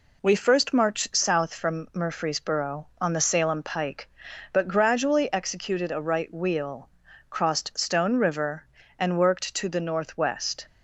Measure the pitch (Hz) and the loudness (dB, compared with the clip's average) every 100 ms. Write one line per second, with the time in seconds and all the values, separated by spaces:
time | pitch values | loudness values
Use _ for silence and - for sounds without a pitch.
0 | _ _ 196 202 - 269 - 254 214 214 | _ _ 2 4 6 4 4 4 2 0
1 | - - - 175 165 - 170 160 160 180 | -4 -2 2 2 2 -2 -4 -4 -6 -4
2 | 170 - 160 147 - 151 139 143 - _ | -4 -2 -4 -4 -2 -2 -2 -6 -12 _
3 | 170 165 - 175 160 156 - 165 147 - | -2 0 0 2 0 -2 -4 -4 -4 -6
4 | - _ - - - 190 185 196 220 240 | -18 _ -18 -18 0 0 2 2 4 2
5 | 277 294 294 190 - 180 - 185 175 151 | 2 2 2 -2 -4 -10 -4 -2 -2 -4
6 | 156 165 - 165 185 160 143 127 - _ | 0 -2 -2 -4 -2 0 -4 -10 -16 _
7 | _ - _ - 165 151 - - 170 175 | _ -20 _ 0 0 0 -4 -6 0 2
8 | 185 247 190 151 147 156 _ _ - - | 2 2 2 0 -4 -6 _ _ -20 -4
9 | 180 175 180 185 - - 196 175 165 160 | 0 4 4 2 -4 -4 -4 -2 -2 -4
10 | 156 - 147 - - - - _ | -4 -2 -2 -2 -6 -8 -14 _